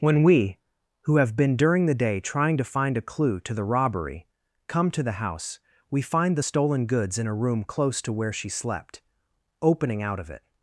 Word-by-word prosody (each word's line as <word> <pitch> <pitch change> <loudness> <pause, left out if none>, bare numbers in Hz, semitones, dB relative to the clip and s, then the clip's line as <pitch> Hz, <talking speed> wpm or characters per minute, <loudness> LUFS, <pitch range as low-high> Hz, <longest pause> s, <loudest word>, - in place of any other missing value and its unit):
When 150 0 +5
we, 120 - +6 0.4
who 150 0 +3
have 130 -6 +3
been 135 0 +3
during 165 +7 +4
the 155 - +3
day 115 -6 0
trying 150 +9 0
to 130 - 0
find 135 +1 -1
a 115 - -3
clue 130 - -1
to 115 - -7
the 110 -2 -3
robbery, 95 - -1 0.4
come 170 +2 +1
to 160 -3 -2
the 115 -4 -4
house, 90 -6 -6 0.3
we 140 - +1
find 165 +5 +1
the 145 - 0
stolen 145 -3 +1
goods 115 -5 -1
in 115 - -2
a 105 - -3
room 115 -1 -1
close 140 -2 -1
to 115 - -4
where 110 0 -3
she 105 - -6
slept, 100 - -6 0.6
opening 155 -10 +2
out 100 -1 -4
of 80 - -15
it!" 75 - -14
125 Hz, 210 wpm, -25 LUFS, 105-150 Hz, 0.6 s, we